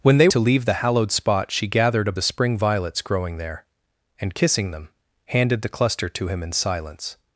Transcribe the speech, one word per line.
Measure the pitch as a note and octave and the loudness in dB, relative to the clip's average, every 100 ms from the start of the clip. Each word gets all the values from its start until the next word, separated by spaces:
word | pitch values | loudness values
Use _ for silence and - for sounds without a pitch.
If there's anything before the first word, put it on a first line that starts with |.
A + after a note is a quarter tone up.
When | C3+ C#3 | 6 6
they | E3+ | 6
to | C3+ | 6
leave | A2+ C3 A#2 | 2 2 0
the | |
hallowed | G2 A#2+ A#2+ G#2+ | 0 0 0 0
spot | - - G2 - | 0 0 0 -2
she | - G#2 | -6 -2
gathered | A2+ A#2 A2 G#2 | 2 2 2 -2
a | |
the | F#2 | -2
spring | - - B2 A2+ | -4 0 -2 2
violets | G#2+ G#2 F2 - | 0 0 -2 -8
growing | - F#2+ F2+ E2 | -4 -2 -2 -6
there, | D#2+ D#2 _ _ _ _ _ _ | -8 -10 _ _ _ _ _ _
and | G2 | -6
kissing | - E3+ - F#2+ | 0 0 0 -4
them, | D#2 D#2+ _ _ _ | -8 -14 _ _ _
handed | - B2+ B2 A#2 | -2 0 2 0
the | A2 | -4
cluster | - A#2+ - F2 | -2 -2 0 -6
to | - F#2 | -4 -6
him | F2+ | -4
in | E2+ | -4
silence. | E2 G2+ F2+ D#2 D#2 - - _ | -4 -4 -4 -8 -12 -16 -16 _